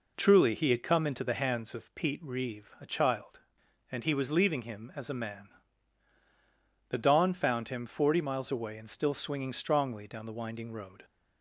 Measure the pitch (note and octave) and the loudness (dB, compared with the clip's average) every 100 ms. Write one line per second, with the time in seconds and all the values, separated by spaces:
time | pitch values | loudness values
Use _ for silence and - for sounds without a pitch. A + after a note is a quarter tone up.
0 | _ - - G3 C3 G#2+ D3+ A#2+ - E3+ | _ 2 8 8 8 2 2 2 4 2
1 | D#3 B2+ B2 G#2 C3+ A#2+ A2+ A#2 - - | 2 -2 -2 0 0 -2 -4 -10 -10 -4
2 | D3+ D3 D#3 B2+ B2+ G#2 - - C#3+ - | -4 -2 -6 -4 -4 -6 -14 -20 -10 2
3 | C#3+ A2 - - _ _ _ _ _ B2 | 2 2 -6 -20 _ _ _ _ _ -4
4 | C#3+ C#3 C3 D#3+ G3+ D3 A2+ G#2 A#2 C#3+ | -2 0 2 2 2 0 -6 -10 -10 -10
5 | B2 B2+ A2 G2+ G2+ - _ _ _ _ | -6 -4 -6 -8 -18 -20 _ _ _ _
6 | _ _ _ _ _ _ _ _ _ B2 | _ _ _ _ _ _ _ _ _ 0
7 | C#3 D3+ F#3 F3+ C#3 A#2+ A2+ B2 A#2+ - | 4 4 4 2 0 -2 -4 -8 -8 0
8 | D3 E3 D3 C3+ C3 B2+ A2+ A2 A2 - | 2 2 -2 -4 -4 -4 -6 -8 -10 -2
9 | D3+ C#3+ - C#3+ C3 B2 - D3 C3+ G#2+ | -2 -2 -4 -4 -4 -6 0 0 0 -6
10 | G#2 A2+ A2+ A2 A2+ A2+ A#2 A2 F#2+ G2 | -10 -10 -10 -8 -8 -8 -10 -10 -12 -16
11 | - _ _ _ | -20 _ _ _